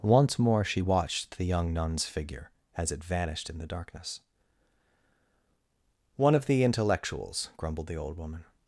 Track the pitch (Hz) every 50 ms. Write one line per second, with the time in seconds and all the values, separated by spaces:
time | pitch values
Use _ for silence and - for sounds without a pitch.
0 | - 104 117 131 143 - - - 120 117 113 107 98 - - 95 92 92 95 92
1 | 85 - - - - _ - - 92 90 90 87 85 85 82 82 80 82 80 78
2 | - - - - 78 76 - - - - _ _ _ _ _ - 85 80 - 78
3 | - - 92 87 87 80 80 - - - 80 82 80 78 85 87 82 - - 85
4 | - - - - _ _ _ _ _ _ _ _ _ _ _ _ _ _ _ _
5 | _ _ _ _ _ _ _ _ _ _ _ _ _ _ _ _ _ _ _ _
6 | _ _ _ - 135 143 151 143 139 - 139 127 127 123 117 113 107 104 95 85
7 | - - - 65 50 92 95 - - - _ - - 80 78 80 80 80 85 78
8 | 76 73 78 85 80 78 80 82 82 _ _ _ _